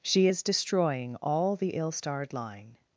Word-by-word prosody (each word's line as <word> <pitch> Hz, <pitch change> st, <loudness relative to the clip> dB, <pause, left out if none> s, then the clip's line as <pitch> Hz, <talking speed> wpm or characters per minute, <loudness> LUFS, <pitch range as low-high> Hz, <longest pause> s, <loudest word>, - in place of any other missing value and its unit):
She 190 Hz, -1 st, +5 dB
is 185 Hz, -1 st, +3 dB
destroying 155 Hz, -, +1 dB
all 165 Hz, -, 0 dB
the 190 Hz, -1 st, -2 dB
ill 160 Hz, -1 st, -3 dB
starred 140 Hz, -3 st, -5 dB
line. 115 Hz, -2 st, -10 dB
155 Hz, 160 wpm, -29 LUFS, 125-185 Hz, -, She